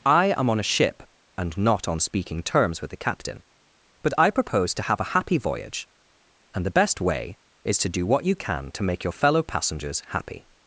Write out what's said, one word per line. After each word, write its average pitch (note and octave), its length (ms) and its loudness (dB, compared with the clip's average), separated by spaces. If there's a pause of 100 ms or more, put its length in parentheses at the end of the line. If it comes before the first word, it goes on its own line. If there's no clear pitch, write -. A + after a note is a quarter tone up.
I E3+ 320 4
am B2+ 120 2
on A2 100 2
a G#2 40 -2
ship - 400 0 (340)
and F2 200 -4
not G#2 300 2
on D#2+ 120 -2
speaking E2+ 440 -2
terms G2+ 380 0
with - 100 -8
the - 60 -12
captain, - 460 -6 (600)
but - 140 0
I D#3+ 140 6
propose G2 440 0
to - 80 -2
have - 160 0
a - 160 -4
happy F3+ 220 2
voyage, - 520 -6 (640)
and F2+ 120 -2
the F#2+ 60 0
best G3+ 300 2
way D2+ 380 -2 (260)
is - 160 0
to G2 100 0
do F2+ 160 0
what B2+ 200 2
you F#3+ 100 2
can C#2 360 -6
to - 120 -4
make F2+ 200 -2
your F2 80 -2
fellow D3+ 300 2
passengers D2+ 680 -4
happy. - 400 -8 (180)